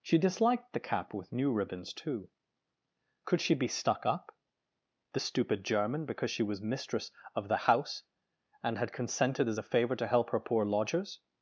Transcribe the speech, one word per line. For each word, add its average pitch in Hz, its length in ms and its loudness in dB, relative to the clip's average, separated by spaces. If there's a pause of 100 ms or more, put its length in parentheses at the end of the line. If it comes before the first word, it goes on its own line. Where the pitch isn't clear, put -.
She - 160 4
disliked 220 560 2
the - 60 -2
cap - 340 -2
with 95 180 -8
new 131 200 0
ribbons, 98 420 -2
too. 110 360 -6 (920)
"Could 175 160 2
she - 140 2
be 127 140 2
stuck - 360 0
up, - 320 0 (800)
the - 60 0
stupid 110 440 0
German, 113 440 0
because 117 240 -2
she - 120 -2
was 101 200 0
mistress 113 500 -4 (240)
of 101 120 -4
the 107 200 0
house, - 360 2 (580)
and 113 160 -2
had 110 160 -4
consented 127 520 0
as 110 120 -2
a 110 60 -4
favour 120 340 2
to 117 100 -2
help 120 240 2
her 113 100 0
poor 110 240 0
lodgers! 107 540 0 (240)